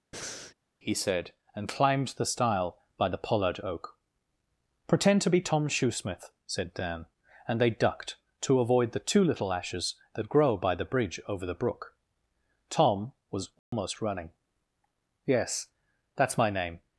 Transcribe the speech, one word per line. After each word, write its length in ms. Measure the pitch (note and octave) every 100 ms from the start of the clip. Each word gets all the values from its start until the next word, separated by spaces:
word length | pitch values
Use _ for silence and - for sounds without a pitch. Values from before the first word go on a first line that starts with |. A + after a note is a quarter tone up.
| _ - - - - _ _ _
he 120 | -
said, 360 | G#2 - F2+ E2 _ _
and 140 | - G#2
climbed 400 | - C#3 C3+ C3+
the 180 | - A#2
stile 520 | - A#2+ G2 F2+ - _ -
by 100 | G2
the 100 | F#2
pollard 420 | - A2 F#2 E2+
oak. 340 | F#2+ E2 - _ _ _ _ _ _ _ _ _ -
'Pretend 340 | E3 G3 G3+
to 80 | G3
be 100 | F3+
Tom 280 | F#3 D#3 D3+
Shoesmith,' 640 | - B2+ - G#2 F2 - _
said 300 | - - F2+
Dan, 320 | - F2+ E2 E2 _ _ - -
and 140 | A#2
they 100 | A#2+
ducked 460 | G#2+ A2 - - - _ _
to 180 | - C3
avoid 300 | A#2 B2 A#2+
the 100 | -
two 240 | - G#3
little 280 | F3 A#2 G2
ashes 420 | F2+ - - - - _ -
that 120 | G#2+
grow 280 | C#3+ D3 G2+
by 180 | F#2
the 100 | F2
bridge 360 | F2+ C3 G2+ - -
over 180 | G2 F2+
the 80 |
brook. 420 | F2 A#2+ - - _ _ _ _ _ _ _ _
Tom 440 | - D3 G2 A#2 _ _
was 200 | G2 F2+ _
almost 460 | _ A2+ F2+ -
running. 300 | A2 F#2+ E2 _ _ _ _ _ _ _ _ _ -
'Yes. 420 | B2 F#2+ - - _ _ _ _ -
That's 220 | C3+ -
my 120 | A2
name 300 | G2 F2 E2+ _